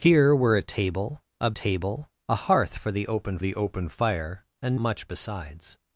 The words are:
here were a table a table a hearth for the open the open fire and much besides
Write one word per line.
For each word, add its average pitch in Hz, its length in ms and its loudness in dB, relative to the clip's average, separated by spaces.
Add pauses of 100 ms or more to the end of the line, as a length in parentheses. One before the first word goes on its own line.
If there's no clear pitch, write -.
here 147 340 6
were 120 220 4
a 95 60 2
table 98 580 -4 (180)
a 120 120 0
table 101 580 -2 (180)
a 117 100 0
hearth - 420 0
for - 120 -4
the 101 160 -2
open 101 320 -4
the 95 160 -2
open 98 340 -4
fire 90 580 -4 (180)
and 127 160 0
much 113 280 -2
besides 85 720 -8 (200)